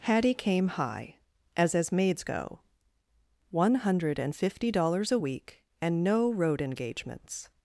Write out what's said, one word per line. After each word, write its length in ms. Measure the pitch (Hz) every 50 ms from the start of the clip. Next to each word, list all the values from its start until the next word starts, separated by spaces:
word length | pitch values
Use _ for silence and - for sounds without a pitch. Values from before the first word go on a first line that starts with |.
| -
Hattie 280 | - 220 226 233 254 254
came 360 | - - 208 190 180 190 185
high, 480 | - - 143 120 110 101 117 - - _ _ _ _ _ _ _ _
as 200 | - 170 165 -
as 160 | 170 170 -
maids 320 | 185 185 190 185 180 -
go. 400 | - - - 82 - - - - _ _ _ _ _ _ _ _ _ _ _ _ _ _ _ _ _ _
One 240 | - 165 175 220 254
hundred 420 | 254 233 202 185 180 165 151 147
and 160 | 139 127 143
fifty 380 | 147 - - 196 - - - 233
dollars 420 | 214 190 165 165 175 185 214 -
a 60 | 254
week 460 | 233 165 135 131 - _ - - _ _ _ _ _
and 240 | 160 170 170 170 170
no 260 | 190 214 226 233 240
road 300 | 233 190 170 160 147 139
engagements. 880 | 147 131 131 - 127 113 - - - 123 120 123 - - - - - - _ _